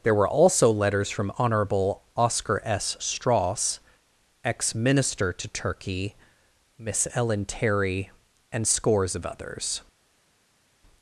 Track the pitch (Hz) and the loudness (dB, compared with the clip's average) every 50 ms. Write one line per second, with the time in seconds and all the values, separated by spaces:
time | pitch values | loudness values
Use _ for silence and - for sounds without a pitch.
0 | - 117 107 104 98 90 - 139 170 185 - - 135 117 110 104 101 101 101 101 | 4 4 4 4 4 2 6 6 6 6 6 6 4 4 4 4 2 2 2 0
1 | 101 - - - 104 98 - - 123 120 110 107 104 101 104 98 95 98 98 - | -2 -2 -4 -4 -4 -4 -2 -2 0 2 2 0 0 2 0 2 2 0 -2 -4
2 | _ _ _ - 117 117 - - - - 107 - - - 104 92 - - - - | _ _ _ 0 0 2 0 -4 -2 -2 -2 -2 0 -2 -4 -4 -4 -6 -8 -8
3 | - - - - - 127 120 104 90 90 104 - - - - - _ _ _ _ | -8 -8 -8 -2 0 2 2 2 2 0 -2 -2 -4 -4 -4 -8 _ _ _ _
4 | _ _ _ _ _ _ _ _ - 120 113 - - - - 113 113 131 139 139 | _ _ _ _ _ _ _ _ -6 -6 -4 -2 -4 -4 -2 0 2 2 4 4
5 | 131 - - - 101 90 87 - - 107 - - - 98 85 _ - 101 92 92 | 2 0 -2 -2 -2 -2 -2 -4 -10 -8 -8 -6 -6 -6 -6 _ -6 -6 -6 -4
6 | 95 104 - - - _ _ _ _ _ _ _ _ _ _ - 113 107 98 - | -6 -6 -8 -14 -20 _ _ _ _ _ _ _ _ _ _ -10 -8 -6 -4 -2
7 | - 147 - 127 120 117 107 101 101 - - - 127 110 101 101 98 95 92 95 | -4 -2 -2 -2 0 0 0 -2 -2 -6 -4 -2 0 2 2 2 2 0 -2 -4
8 | 95 - - _ _ _ _ _ _ _ - 117 110 - - - - 123 107 101 | -6 -8 -14 _ _ _ _ _ _ _ -6 -4 -2 0 -2 0 2 2 2 2
9 | 95 90 - 87 - 78 - - - - - - - - - - - _ _ _ | 2 0 -4 -6 -6 -8 -10 -10 -12 -12 -10 -8 -8 -8 -8 -8 -12 _ _ _
10 | _ _ _ _ _ _ _ _ _ _ _ _ _ _ _ _ _ - _ _ | _ _ _ _ _ _ _ _ _ _ _ _ _ _ _ _ _ -20 _ _